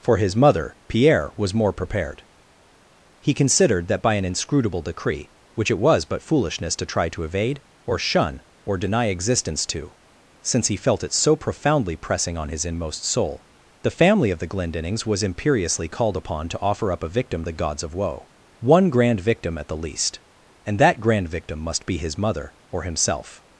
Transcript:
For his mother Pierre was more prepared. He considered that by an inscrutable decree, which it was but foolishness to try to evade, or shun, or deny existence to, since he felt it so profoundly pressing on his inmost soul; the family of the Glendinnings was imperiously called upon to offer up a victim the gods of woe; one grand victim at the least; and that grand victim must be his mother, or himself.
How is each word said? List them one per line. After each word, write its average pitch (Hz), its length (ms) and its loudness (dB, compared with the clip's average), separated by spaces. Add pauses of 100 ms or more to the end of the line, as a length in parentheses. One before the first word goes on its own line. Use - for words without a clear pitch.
For 113 160 4
his 95 180 0
mother 117 400 4 (120)
Pierre 117 500 4
was 101 160 0
more 107 180 4
prepared. 87 540 -6 (920)
He 147 160 0
considered 120 520 4
that 95 140 0
by 110 140 2
an 98 100 -2
inscrutable 92 560 -2
decree, 76 480 -6 (260)
which 110 140 -2
it 104 80 2
was 117 280 4
but - 160 -6
foolishness 87 540 -2
to - 100 -6
try 85 240 -2
to 82 140 -6
evade, 104 380 -4 (240)
or 92 120 -2
shun, 80 440 -2 (220)
or 101 140 -2
deny 104 280 0
existence 92 640 -2
to, 80 240 -8 (500)
since - 260 0
he 101 100 -2
felt 113 260 0
it - 80 -6
so 151 240 4
profoundly 120 600 0
pressing 87 400 -2
on 76 100 -6
his 80 160 -6
inmost 82 400 -6
soul; 82 420 -2 (360)
the 120 140 -2
family 175 340 4
of 85 80 0
the 87 100 -6
Glendinnings 85 580 -4
was 104 160 0
imperiously 92 680 0
called 110 260 -2
upon 82 320 -4
to - 140 -8
offer 101 320 0
up 85 100 -4
a 82 100 -6
victim 90 300 -2
the 85 80 -4
gods 80 320 -4
of 78 100 -10
woe; 87 340 -4 (300)
one 170 320 6
grand 120 300 4
victim 90 360 0
at 76 120 -8
the 80 80 -4
least; - 420 -6 (460)
and 101 160 -2
that 160 180 6
grand 107 300 2
victim 80 320 -8
must 82 260 -6
be 95 100 -2
his 78 220 -4
mother, 98 380 -4 (160)
or 87 100 -4
himself. 80 640 -4 (160)